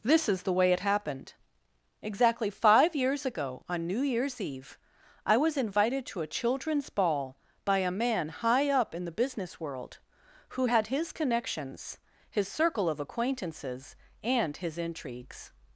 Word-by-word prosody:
This 315 +6 +5
is 190 -3 +1
the 190 - 0
way 185 0 +5
it 180 - +3
happened: 200 -9 -2 0.7
Exactly 225 +1 +2
five 225 - +6
years 275 +1 +1
ago, 140 - -4
on 170 -1 -2
New 190 +9 -1
Year's 255 -2 -1
Eve, 135 -7 -8 0.5
I 215 - +6
was 305 +3 +2
invited 235 +3 +1
to 180 - -5
a 155 - -3
children's 270 - -1
ball 145 -8 0 0.3
by 195 -1 +3
a 185 -1 0
man 215 -5 0
high 235 - +2
up 255 -10 +2
in 175 +1 -5
the 170 - -6
business 225 -1 -3
world, 140 -6 -8 0.5
who 260 0 -1
had 230 -3 +3
his 285 +8 -2
connections, 235 - -3 0.3
his 200 -2 0
circle 230 - +1
of 155 - -3
acquaintances, 155 - -4 0.3
and 230 - +1
his 170 -2 -5
intrigues. 135 -7 -8
210 Hz, 155 wpm, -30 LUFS, 165-255 Hz, 0.7 s, five